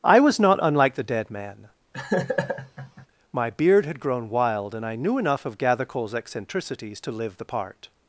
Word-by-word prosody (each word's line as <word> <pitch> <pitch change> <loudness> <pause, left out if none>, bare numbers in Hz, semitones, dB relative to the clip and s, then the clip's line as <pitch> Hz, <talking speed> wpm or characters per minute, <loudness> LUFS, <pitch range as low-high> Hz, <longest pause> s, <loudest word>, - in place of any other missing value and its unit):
"I 225 - +10
was 285 -3 +5
not 195 -2 +7
unlike 145 -4 +4
the - - -4
dead 110 -4 -3
man. 100 0 -12 1.6
My 120 -2 -1
beard 180 - +5
had 165 - -7
grown 125 -5 -3
wild 115 -3 0
and 110 0 -7
I 110 0 -6
knew 205 - 0
enough 140 - 0
of 115 -6 -8
Gathercole's 125 -2 -1
eccentricities 115 - -7
to - - -7
live 110 -4 -7
the - - -10
part. - - -8
120 Hz, 170 wpm, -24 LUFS, 110-150 Hz, 1.6 s, I